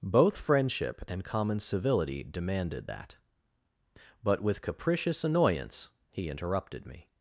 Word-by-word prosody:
Both 165 - +6
friendship 135 -4 +1
and 90 +2 -5
common 105 -1 -1
civility 95 - +1
demanded 90 -3 -4
that. - - -11 1.1
But 100 -1 +2
with 105 -1 0
capricious 170 -1 0
annoyance 165 +1 +2 0.2
he 95 -4 -5
interrupted 90 +6 -4
me. - - -17
100 Hz, 115 wpm, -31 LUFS, 90-140 Hz, 1.1 s, Both